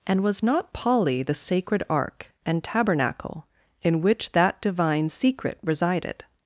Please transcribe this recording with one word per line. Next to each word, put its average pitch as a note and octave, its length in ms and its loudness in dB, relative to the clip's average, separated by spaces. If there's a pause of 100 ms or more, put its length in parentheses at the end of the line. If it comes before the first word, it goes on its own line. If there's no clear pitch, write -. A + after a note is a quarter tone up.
and F#3 160 2
was G3+ 200 0
not C4 320 0
Polly E3 500 2
the D3 120 0
sacred - 540 -2
ark - 420 -4 (140)
and E3 180 0
tabernacle F3 840 -2 (360)
in E3 200 2
which G3+ 300 0
that F3+ 300 2
divine D#3+ 480 0
secret - 540 0
resided? E3+ 600 -2 (220)